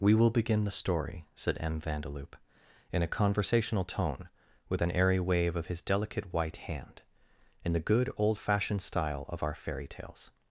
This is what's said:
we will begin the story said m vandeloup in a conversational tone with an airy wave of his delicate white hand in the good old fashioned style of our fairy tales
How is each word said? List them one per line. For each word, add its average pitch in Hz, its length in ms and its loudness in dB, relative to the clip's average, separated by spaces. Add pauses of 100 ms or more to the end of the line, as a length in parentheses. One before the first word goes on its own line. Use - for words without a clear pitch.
we 104 140 6
will 113 160 6
begin 110 320 2
the 101 80 0
story - 540 -2 (100)
said - 240 0
m 80 200 -2
vandeloup 73 560 -6 (560)
in 87 120 2
a 82 100 -2
conversational 104 720 2
tone 80 440 -4 (380)
with 92 140 -2
an 85 100 2
airy 92 280 4
wave 87 360 2
of 82 120 -2
his 87 160 -6
delicate 98 500 -2
white 80 240 -2
hand - 460 -10 (600)
in 85 100 0
the 82 140 0
good 120 300 2
old 107 220 2
fashioned 101 420 0
style 76 480 -2
of - 140 -4
our 76 100 0
fairy 71 340 -6
tales - 440 -14 (180)